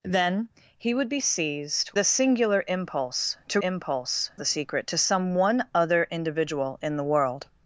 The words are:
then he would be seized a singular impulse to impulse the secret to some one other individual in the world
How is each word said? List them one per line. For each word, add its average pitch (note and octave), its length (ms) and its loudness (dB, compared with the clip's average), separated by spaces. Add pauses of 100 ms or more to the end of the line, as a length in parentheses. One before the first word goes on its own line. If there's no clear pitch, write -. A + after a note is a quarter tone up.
then F#3 460 0 (300)
he A#3+ 160 0
would B3+ 140 0
be C#4+ 100 -2
seized D3 800 -2
a G3+ 60 2
singular A#3 640 4
impulse E3+ 680 -2 (120)
to G3+ 140 2
impulse D#3+ 720 -2
the - 160 -4
secret C#3+ 360 -2
to E3+ 100 -2
some F#3 380 0
one G#3 280 2 (100)
other E3+ 380 4
individual D#3 680 -2
in D3+ 160 -2
the C#3+ 120 -2
world C#3 380 0 (180)